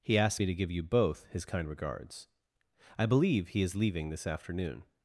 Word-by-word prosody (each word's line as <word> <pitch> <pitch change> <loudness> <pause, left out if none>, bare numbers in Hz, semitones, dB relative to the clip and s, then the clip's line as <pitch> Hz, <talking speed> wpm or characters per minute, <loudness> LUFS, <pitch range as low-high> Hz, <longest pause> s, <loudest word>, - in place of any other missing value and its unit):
He 110 - +4
asked 105 0 +4
me 100 - +2
to 95 - 0
give 95 -1 -2
you 85 0 -2
both 85 -1 +2
his 90 +1 -7
kind 85 -5 -4
regards. 75 -1 -8 0.7
I 110 - +3
believe 125 - +4
he 100 +1 0
is 95 +1 -1
leaving 90 -8 0
this 80 - -8
afternoon." 85 -1 -5
95 Hz, 200 wpm, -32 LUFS, 85-105 Hz, 0.7 s, He